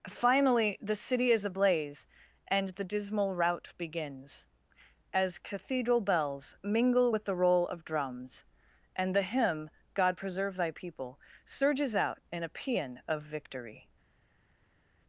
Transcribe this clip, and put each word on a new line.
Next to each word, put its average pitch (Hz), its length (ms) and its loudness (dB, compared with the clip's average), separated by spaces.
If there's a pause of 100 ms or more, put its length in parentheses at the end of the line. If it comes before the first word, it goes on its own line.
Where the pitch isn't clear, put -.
Finally 240 720 4
the 208 140 0
city 247 340 0
is 214 160 4
ablaze 175 600 2 (400)
and 196 220 0
the 190 160 -6
dismal 202 500 -2
rout 175 420 0
begins, 151 680 -8 (680)
as 190 240 0
cathedral 240 640 -2
bells 151 640 0
mingle 240 500 4
with 214 140 0
the 190 100 -2
roll 180 320 4
of 170 160 -8
drums 131 640 -4 (500)
and 185 180 0
the 196 100 4
hymn, 185 460 0 (260)
God 185 220 2
Preserve 190 380 -4
Thy 175 160 0
People, 135 480 -10 (260)
surges 269 520 2
out 151 340 0
in 170 140 -4
a 160 40 -6
paean 143 600 -4
of 151 140 -2
victory. 135 680 -10 (1200)